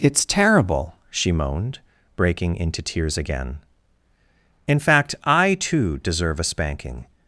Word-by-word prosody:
It's 140 -1 +4
terrible!" 205 +1 +3 0.2
she 90 - 0
moaned, 80 - -4 0.3
breaking 85 0 -1
into 85 -2 -4
tears 80 -3 -3
again. 65 +2 -6 1.1
"In 145 0 +2
fact 145 -1 +4
I, 180 +7 +5
too, 150 - -1
deserve 80 0 -2
a - - -2
spanking. 65 -5 -5
90 Hz, 125 wpm, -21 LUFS, -, 1.1 s, I